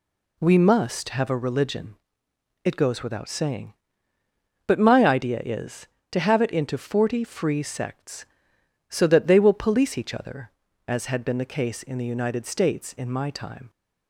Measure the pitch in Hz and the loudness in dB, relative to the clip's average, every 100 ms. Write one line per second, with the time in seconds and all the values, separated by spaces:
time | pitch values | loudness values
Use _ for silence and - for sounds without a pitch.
0 | _ _ _ _ 160 180 180 233 117 - | _ _ _ _ 4 6 6 4 0 -6
1 | - 127 135 127 127 127 143 - 104 - | -8 -4 -2 -2 -2 -2 -2 -4 -12 -20
2 | _ _ _ _ _ _ 185 - 139 120 | _ _ _ _ _ _ -6 0 -2 0
3 | 120 107 113 - 151 110 107 _ _ _ | -6 -8 -10 -6 -4 -6 -12 _ _ _
4 | _ _ _ _ _ _ - 190 214 254 | _ _ _ _ _ _ 0 4 6 6
5 | 190 131 123 120 - 110 - - - _ | 6 2 -2 -4 -6 -8 -10 -16 -20 _
6 | _ 185 170 220 233 170 147 139 - 208 | _ -2 2 2 2 -2 -4 -8 -2 0
7 | 220 240 226 - 160 147 143 - 104 - | 0 -2 -6 -4 -2 -2 -6 -8 -8 -10
8 | - - - _ _ _ _ _ _ - | -20 -20 -20 _ _ _ _ _ _ 0
9 | 165 156 160 190 208 202 220 214 269 - | 4 4 8 6 6 4 0 0 0 -4
10 | 113 - - 127 120 _ _ _ - 120 | -8 -10 -10 -14 -16 _ _ _ -6 -6
11 | - 127 120 123 127 - 120 113 - 127 | -4 -4 -2 -4 -4 -4 -4 -6 -10 -6
12 | 120 120 120 120 - - 180 - - - | -4 -4 -4 -4 -8 0 0 0 -10 -10
13 | 123 131 143 - 107 110 123 _ _ _ | -6 -4 -6 -8 -14 -14 -18 _ _ _